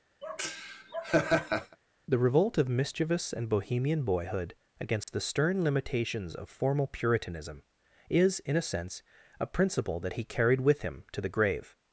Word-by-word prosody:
The 130 -2 +3
revolt 155 - +4
of 140 - +4
mischievous 155 +7 0
and 115 0 -4
Bohemian 125 +9 0
boyhood 90 -2 -2 0.3
against 110 -3 -3
the - - -3
stern 175 +6 +1
limitations 115 - -1
of - - -12
formal 140 +2 0
Puritanism 85 - -2 0.5
is, 185 +3 +5
in 140 - -2
a 165 - +3
sense, 85 - -5 0.4
a - - -2
principle 180 - 0
that 95 - -4
he 115 - -4
carried 120 +3 +3
with 145 +2 +4
him 75 -7 -7
to - - -5
the - - -3
grave. - - 0
125 Hz, 140 wpm, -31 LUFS, 105-150 Hz, 0.5 s, is